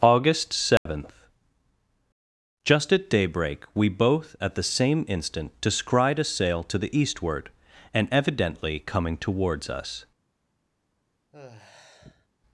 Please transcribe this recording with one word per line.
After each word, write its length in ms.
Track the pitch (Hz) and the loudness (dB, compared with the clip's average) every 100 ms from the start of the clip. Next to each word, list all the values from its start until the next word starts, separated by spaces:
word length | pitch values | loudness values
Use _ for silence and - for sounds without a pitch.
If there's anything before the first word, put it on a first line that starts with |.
August 480 | 120 123 143 160 - | 8 6 4 0 -4
seventh. 600 | - - 117 - 76 - - _ _ _ _ _ _ _ _ _ _ _ _ _ _ | -4 2 2 2 -8 -10 -20 _ _ _ _ _ _ _ _ _ _ _ _ _ _
Just 260 | - 147 - | 2 2 4
at 160 | 190 190 | 0 4
daybreak 580 | 107 92 85 78 73 - | 2 2 0 -4 -4 -6
we 120 | 104 107 | 0 0
both 480 | 92 117 156 156 - | 2 2 2 -2 -6
at 140 | 98 | -6
the 80 | - | -4
same 420 | - - 131 156 - | -4 0 0 0 -2
instant 440 | 92 - 82 76 _ | -4 -4 -8 -10 _
descried 560 | 110 - - 123 131 151 | -2 -2 0 2 2 0
a 60 | |
sail 400 | 151 - 90 85 | -4 -2 0 -2
to 160 | 82 98 | -4 -4
the 100 | 104 147 | -2 -2
eastward, 540 | 139 - 85 73 - _ _ - - | -2 -2 -4 -4 -8 _ _ -20 -4
and 140 | 110 104 | -2 0
evidently 680 | 135 143 131 87 82 80 76 | 0 0 -2 -4 -2 -6 -6
coming 400 | - 95 82 82 | -4 -2 -2 -2
towards 500 | - 95 92 76 - | -4 -2 -2 -2 -6
us! 380 | 65 - - - _ _ _ _ _ _ _ _ _ _ _ _ 147 135 110 98 - - - - _ _ _ _ | -10 -10 -16 -18 _ _ _ _ _ _ _ _ _ _ _ _ -20 -20 -20 -20 -20 -20 -20 -20 _ _ _ _